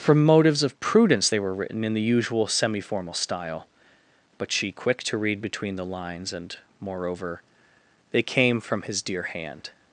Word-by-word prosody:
From 150 -1 +6
motives 160 -1 +7
of 140 0 -2
prudence 215 - +5
they 110 -2 +2
were 95 -1 -3
written 110 +3 -5
in 110 0 -2
the 110 - -1
usual 115 -1 +1
semi 105 +1 +1
formal 95 -3 -7
style, 80 -3 -5 0.7
but - - -7
she 100 - 0
quick 125 +6 -2
to 115 - -2
read 105 -1 -2
between 105 -2 -6
the 90 -1 -7
lines, 90 0 -8
and, 85 0 -10 0.2
moreover, 90 -2 -7 0.7
they - - +3
came 125 -3 +3
from 110 -1 -4
his 100 -3 -3
dear 95 -4 -5
hand. 80 -3 -9
105 Hz, 175 wpm, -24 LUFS, 90-115 Hz, 0.7 s, motives